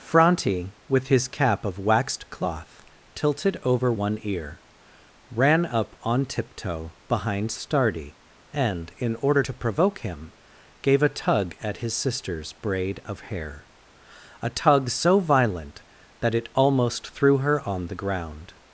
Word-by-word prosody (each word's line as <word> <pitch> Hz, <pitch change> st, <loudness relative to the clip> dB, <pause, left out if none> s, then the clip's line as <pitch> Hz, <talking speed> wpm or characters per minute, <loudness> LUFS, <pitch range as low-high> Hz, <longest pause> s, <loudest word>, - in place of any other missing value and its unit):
Franti, 135 Hz, -, +3 dB, 0.2 s
with 130 Hz, -1 st, +2 dB
his 130 Hz, -2 st, +4 dB
cap 135 Hz, 0 st, +1 dB
of 100 Hz, -3 st, -5 dB
waxed 110 Hz, +3 st, +1 dB
cloth -, -, -7 dB, 0.3 s
tilted 150 Hz, +6 st, 0 dB
over 125 Hz, -1 st, +2 dB
one 105 Hz, -1 st, -1 dB
ear, 90 Hz, -8 st, -6 dB, 0.7 s
ran 145 Hz, +8 st, +4 dB
up 115 Hz, -7 st, -2 dB
on 120 Hz, +4 st, +1 dB
tiptoe 95 Hz, -10 st, -7 dB
behind 110 Hz, -1 st, -1 dB
Stardi, 105 Hz, -, -1 dB, 0.4 s
and, 100 Hz, -, -2 dB
in 115 Hz, -3 st, -2 dB
order 140 Hz, +4 st, +3 dB
to 135 Hz, -1 st, +1 dB
provoke 170 Hz, -, 0 dB
him, 80 Hz, -2 st, -9 dB, 0.5 s
gave 140 Hz, +1 st, +4 dB
a 150 Hz, -, +5 dB
tug 95 Hz, -, 0 dB
at 105 Hz, -2 st, -5 dB
his 115 Hz, -1 st, -2 dB
sister's 95 Hz, -, -3 dB
braid 95 Hz, -2 st, -4 dB
of -, -, -9 dB
hair, -, -, -10 dB, 0.7 s
a -, -, -2 dB
tug 140 Hz, -4 st, +4 dB
so 180 Hz, +10 st, +5 dB
violent 115 Hz, -, +1 dB, 0.4 s
that 115 Hz, -1 st, +1 dB
it 115 Hz, 0 st, -1 dB
almost 135 Hz, -3 st, +3 dB
threw 140 Hz, -1 st, +4 dB
her 145 Hz, -1 st, +1 dB
on 90 Hz, -3 st, -4 dB
the 95 Hz, -, -8 dB
ground. 85 Hz, -4 st, -6 dB
115 Hz, 140 wpm, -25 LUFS, 95-135 Hz, 0.7 s, a